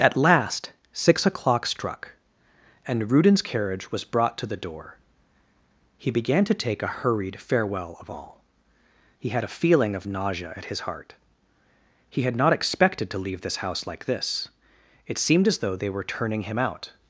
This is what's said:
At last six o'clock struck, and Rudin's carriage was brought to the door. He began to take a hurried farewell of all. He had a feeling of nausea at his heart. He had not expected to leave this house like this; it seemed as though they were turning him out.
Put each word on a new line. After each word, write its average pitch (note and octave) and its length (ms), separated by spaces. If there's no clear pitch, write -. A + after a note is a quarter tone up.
At B2+ 160
last C#3+ 540
six - 320
o'clock - 400
struck, - 480
and A2+ 240
Rudin's F#3 300
carriage G2 500
was G#2 140
brought A#2 320
to - 80
the G#2 100
door. D#2+ 420
He - 120
began B2+ 360
to G#3+ 80
take A2+ 280
a - 180
hurried G#2 420
farewell G2 580
of - 100
all. - 320
He A#2+ 120
had A2+ 140
a - 120
feeling C3+ 400
of F2+ 100
nausea F#2+ 480
at G2 120
his - 160
heart. - 320
He C3 140
had B2 120
not C#3 160
expected - 580
to G2+ 80
leave F#2+ 220
this - 180
house F#2 300
like E2 160
this; - 460
it - 100
seemed F#3 300
as G3 120
though F#2+ 180
they G2+ 100
were F#2+ 160
turning A2 380
him G#2 160
out. A2 340